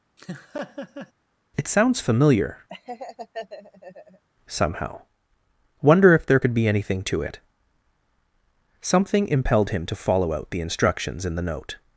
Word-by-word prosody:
it - - -5
sounds 235 +5 +2
familiar, 130 +4 +2 1.9
somehow. - - -5 0.8
Wonder 170 +5 +8
if 160 - +2
there 135 0 +4
could 130 -2 0
be 115 -1 0
anything 100 -2 -2
to - - -3
it?" - - -9 1.4
Something 200 +2 +1
impelled 120 -8 +1
him 80 - -5
to 110 - -7
follow 90 -4 -1
out 75 - -8
the 95 - -5
instructions 85 +1 -3
in 85 -2 -5
the 85 0 -5
note. 80 - -10
115 Hz, 115 wpm, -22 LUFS, 95-155 Hz, 1.9 s, Wonder